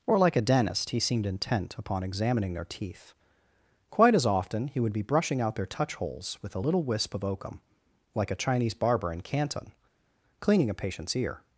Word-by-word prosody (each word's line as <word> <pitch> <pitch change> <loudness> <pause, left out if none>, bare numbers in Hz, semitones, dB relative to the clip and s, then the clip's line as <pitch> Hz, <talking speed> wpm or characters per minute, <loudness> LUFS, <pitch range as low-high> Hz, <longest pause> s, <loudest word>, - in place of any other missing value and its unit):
Or, 220 - +6
like 180 -3 +5
a 125 - +5
dentist, 110 -5 +3
he 120 - -1
seemed 115 -1 +1
intent 100 +1 -2
upon 95 -4 -4
examining 100 +1 -1
their 85 0 -7
teeth. 90 +1 -11 0.8
Quite 230 +1 +8
as 190 - +4
often, 100 +5 0
he 140 -2 -5
would 115 -3 +1
be 105 -1 -2
brushing 145 - +1
out 110 -1 -1
their 95 - -3
touch - - -4
holes 65 - -6
with - - -11
a 95 - -3
little 165 - +2
wisp 110 -7 -1
of 100 -1 -4
oakum, 100 0 -6 0.5
like - - -1
a - - -2
Chinese 125 -4 0
barber 115 -7 +1
in 85 +1 -7
Canton, 145 +7 -3 0.7
cleaning 205 - +4
a - - -3
patient's 95 -2 -5
ear. - - -3
110 Hz, 195 wpm, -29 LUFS, 95-135 Hz, 0.8 s, Quite